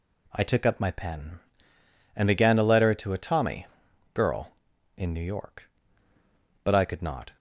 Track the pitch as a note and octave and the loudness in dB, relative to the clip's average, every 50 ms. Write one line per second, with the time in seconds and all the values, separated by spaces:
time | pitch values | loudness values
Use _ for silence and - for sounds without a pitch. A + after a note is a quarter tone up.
0 | _ _ _ _ _ _ - - G2+ - B2+ A#2+ - A#2+ G#2 - G#2 F#2 - - | _ _ _ _ _ _ -4 -4 0 0 0 2 2 0 0 2 -4 -4 -4 -4
1 | - F2 D#2+ D2+ D2 D#2+ F2 E2+ _ _ _ _ _ _ _ _ _ _ _ _ | -8 -8 -8 -8 -10 -14 -14 -16 _ _ _ _ _ _ _ _ _ _ _ _
2 | _ _ _ - G#2 G2+ G2+ F#2 A2+ A2+ A2+ A2 G#2+ A2 A2+ A2+ A2+ A2 - - | _ _ _ -2 2 2 4 4 6 4 6 4 4 6 6 6 6 4 2 0
3 | - G2 F#2+ - - - E3 D#3+ B2+ E2 - - F2+ - _ _ _ _ _ _ | -4 -6 -6 -6 -4 -2 -2 -2 -2 -2 -6 -8 -14 -20 _ _ _ _ _ _
4 | _ _ _ - A2 E2+ A#1+ G#1 C2+ - _ _ _ _ _ _ _ _ _ - | _ _ _ 0 0 0 0 -4 -10 -14 _ _ _ _ _ _ _ _ _ -6
5 | G2 F2 E2 E2 E2+ F2+ G#2 G2+ - - _ - - _ _ _ _ _ _ _ | -6 -4 -4 -4 -6 -6 -8 -8 -10 -14 _ -20 -20 _ _ _ _ _ _ _
6 | _ _ _ _ _ _ _ _ _ _ _ _ _ G2 G2+ G2 F#2+ - F2+ E2 | _ _ _ _ _ _ _ _ _ _ _ _ _ 0 2 2 2 0 -4 -8
7 | E2+ D#2 C#2 B1+ A1+ - _ _ | -6 -8 -8 -8 -14 -18 _ _